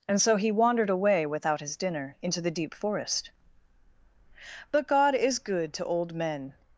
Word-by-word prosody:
And 200 0 +2
so 220 +2 +5
he 220 +2 +1
wandered 230 0 +3
away 190 -4 +3
without 150 0 -1
his 150 0 -6
dinner 150 -7 -5
into 175 0 -2
the 170 -1 -3
deep 160 -4 -5
forest. 210 -2 -3 1.4
But 295 -2 +1
God 280 0 +5
is 255 -1 +2
good 175 -9 -4
to 175 - -5
old 170 -1 -3
men. 150 -5 -5
180 Hz, 170 wpm, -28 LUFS, 155-220 Hz, 1.4 s, so